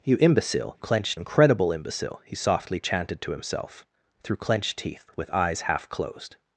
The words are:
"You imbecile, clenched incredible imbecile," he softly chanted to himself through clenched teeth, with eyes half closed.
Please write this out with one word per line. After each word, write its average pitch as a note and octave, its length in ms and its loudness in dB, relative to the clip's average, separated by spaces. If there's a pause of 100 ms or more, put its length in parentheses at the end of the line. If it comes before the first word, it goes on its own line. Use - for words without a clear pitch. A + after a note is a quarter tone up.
"You C3 160 4
imbecile, - 600 4
clenched G#2 400 -2
incredible G2+ 580 4
imbecile," - 520 -6
he - 100 -14
softly F2+ 460 -2
chanted F2 420 -4
to - 100 -6
himself - 540 -8 (380)
through G#2 140 -2
clenched - 400 -2
teeth, - 280 -10 (100)
with - 140 -6
eyes F2 320 0
half - 280 -4
closed. - 460 -8 (200)